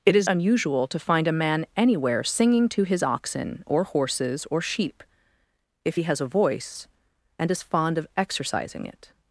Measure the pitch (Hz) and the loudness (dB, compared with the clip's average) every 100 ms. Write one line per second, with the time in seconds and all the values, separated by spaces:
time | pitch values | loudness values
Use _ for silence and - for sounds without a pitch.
0 | - 202 190 175 180 240 160 135 131 160 | 6 4 4 2 2 2 2 0 -2 -4
1 | - 165 160 160 156 156 160 - 247 185 | 2 2 2 2 0 0 -2 2 2 2
2 | 131 117 - - 233 240 233 - 190 180 | 0 0 -2 2 4 4 2 0 0 0
3 | 139 120 - 139 - - - 147 190 147 | 0 -2 -6 -6 -8 -10 -2 -2 0 -2
4 | 131 - 127 139 - 160 - - 175 _ | -2 -2 -4 -4 -4 -4 -4 -4 -4 _
5 | - _ _ _ _ _ _ _ - 165 | -20 _ _ _ _ _ _ _ -4 -2
6 | 165 143 135 190 180 131 - - - _ | -2 -2 0 2 2 0 -8 -14 -18 _
7 | _ _ _ - 165 180 - 170 160 160 | _ _ _ -4 -2 -2 0 0 2 -2
8 | 156 - 190 - 156 87 - - - - | -2 -4 -4 -4 -4 -4 -6 -10 -12 -14
9 | - _ _ | -20 _ _